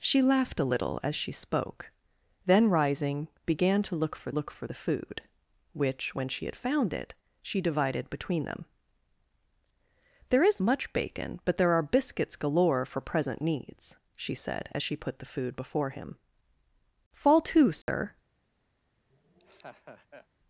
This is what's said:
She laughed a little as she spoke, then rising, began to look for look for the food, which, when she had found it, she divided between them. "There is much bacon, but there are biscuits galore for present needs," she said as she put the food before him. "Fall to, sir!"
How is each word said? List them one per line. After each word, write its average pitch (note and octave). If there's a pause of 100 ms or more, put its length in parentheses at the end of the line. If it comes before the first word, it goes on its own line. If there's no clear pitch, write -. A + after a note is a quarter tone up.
She C4+
laughed C4
a C#3+
little B2
as D3+
she -
spoke, - (560)
then G#3
rising, C#3+ (180)
began F#3+
to -
look D#3
for -
look D3
for -
the -
food, - (500)
which, C#3
when C3
she -
had -
found C4
it, - (260)
she -
divided C#3
between D#3
them. - (1600)
"There C4
is G4+
much A3+
bacon, -
but F3
there F3
are E3
biscuits -
galore D3
for -
present D3
needs," - (220)
she -
said -
as D3
she -
put -
the -
food B2+
before C3+
him. - (960)
"Fall D#4+
to, C#4+
sir!" D3+ (2250)